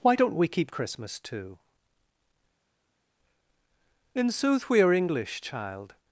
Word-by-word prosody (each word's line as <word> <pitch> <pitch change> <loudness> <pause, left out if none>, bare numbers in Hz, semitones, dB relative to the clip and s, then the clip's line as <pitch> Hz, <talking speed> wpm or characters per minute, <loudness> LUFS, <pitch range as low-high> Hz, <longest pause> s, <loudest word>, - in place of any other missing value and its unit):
Why 245 -1 +6
don't 250 - +2
we 170 +1 +3
keep 170 0 -3
Christmas, 115 -5 -7
too?" 95 -5 -12 2.5
"In 245 -1 +1
sooth 270 +3 +1
we 225 -5 +6
are 180 -1 +6
English, 170 - -1
child. 100 -1 -10
175 Hz, 120 wpm, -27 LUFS, -, 2.5 s, Why